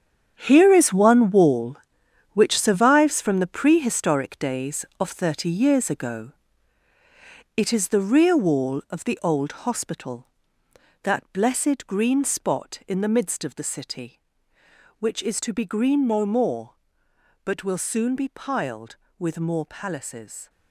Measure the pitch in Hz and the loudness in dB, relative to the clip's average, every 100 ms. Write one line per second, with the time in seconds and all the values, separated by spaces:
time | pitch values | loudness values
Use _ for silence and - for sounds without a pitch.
0 | _ _ _ _ - 285 392 370 - 185 | _ _ _ _ 6 8 10 8 4 4
1 | 208 240 214 196 160 120 117 143 _ _ | 6 6 6 6 6 4 -4 -12 _ _
2 | _ _ _ 202 214 - - 185 240 294 | _ _ _ 0 2 2 0 4 6 6
3 | 302 - - 190 180 - 285 330 247 - | 4 0 -2 -2 -2 0 2 2 2 -2
4 | 185 143 131 - 139 131 131 - - _ | -2 -2 -4 -6 -6 -4 -6 -8 -12 _
5 | 185 - 175 147 175 175 277 277 - 147 | -8 -2 -4 -2 -6 0 2 2 -2 -6
6 | 120 113 110 _ _ _ _ _ _ _ | -6 -10 -14 _ _ _ _ _ _ _
7 | _ _ - - _ - 208 233 - 208 | _ _ -20 -20 _ -6 -2 -2 0 -2
8 | 196 277 349 330 185 139 131 139 _ 170 | 2 2 4 2 2 0 -2 -6 _ -8
9 | - - 175 147 143 - 240 233 - 165 | -6 -4 -2 -2 -4 -6 -8 -8 -10 -12
10 | 135 123 _ _ _ _ _ _ _ _ | -12 -14 _ _ _ _ _ _ _ _
11 | 196 202 _ 190 233 254 294 277 - 196 | -4 -4 _ -2 -2 0 -2 -4 -4 -2
12 | 233 269 269 - 190 139 - - - 185 | 0 0 -2 -4 -4 -4 -6 -20 -8 -4
13 | 208 233 185 - 151 - 147 - 127 - | 0 -2 -2 -8 -10 -10 -10 -10 -12 -14
14 | 120 _ _ _ _ _ _ _ _ _ | -16 _ _ _ _ _ _ _ _ _
15 | 220 - 214 208 - 202 208 214 262 285 | -6 -4 -6 -6 -6 -6 -4 -2 0 2
16 | 254 214 202 233 214 117 113 _ _ _ | 0 0 0 0 0 -4 -10 _ _ _
17 | _ _ _ _ - 196 196 180 - 226 | _ _ _ _ -8 -6 -6 -6 -4 -2
18 | 240 262 269 - - 262 139 110 113 - | -2 -4 -6 -8 -8 -6 -6 -10 -16 -20
19 | _ _ 170 160 165 165 151 - 202 147 | _ _ -8 -4 -4 -4 -6 -10 -8 -8
20 | - 120 107 - - _ _ | -10 -16 -18 -20 -20 _ _